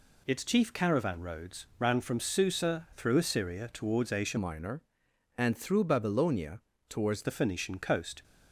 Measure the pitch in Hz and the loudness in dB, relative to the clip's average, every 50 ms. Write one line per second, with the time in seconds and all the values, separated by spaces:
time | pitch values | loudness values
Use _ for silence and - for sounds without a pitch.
0 | _ _ - - _ - 131 - - - - 240 226 - _ - 185 175 160 131 | _ _ -20 -10 _ -4 -2 -2 0 2 4 4 4 2 _ 0 2 4 4 4
1 | 110 101 90 85 87 87 82 80 85 92 - - - _ - - 120 120 123 123 | 2 0 -4 -4 -6 -8 -8 -8 -10 -12 -14 -16 -18 _ -4 2 2 4 4 4
2 | - - 123 120 - - - - 190 190 170 - 175 170 165 160 165 - - - | 2 0 -2 -2 -2 0 2 2 2 2 2 0 -2 -2 -2 -2 -8 -14 -18 -2
3 | - 113 120 165 170 - - 120 98 87 87 95 113 117 - - 113 107 110 120 | 2 4 4 4 4 4 0 0 0 -2 -6 -8 -8 -10 -8 -6 -2 0 2 2
4 | 123 - 107 101 101 - - 110 95 87 78 78 82 95 127 160 _ _ _ _ | 2 0 0 -2 -2 -2 -2 -2 -2 -4 -6 -6 -6 -6 -8 -8 _ _ _ _
5 | _ _ _ _ _ _ _ - 120 117 113 - - - 185 214 214 160 147 123 | _ _ _ _ _ _ _ 0 0 0 0 -2 -2 0 2 2 4 4 2 2
6 | 107 104 101 120 160 175 139 95 78 73 87 - _ _ _ _ _ _ - 123 | 2 2 2 4 4 4 2 0 -2 -6 -10 -14 _ _ _ _ _ _ -4 -2
7 | 104 107 107 - - 131 - - 156 104 90 87 - - 92 92 - - 151 92 | 0 0 0 0 -4 -8 -2 0 0 0 0 -4 -6 -6 -6 -6 0 0 0 0
8 | 80 - - - - _ _ _ _ _ | -2 -8 -14 -16 -18 _ _ _ _ _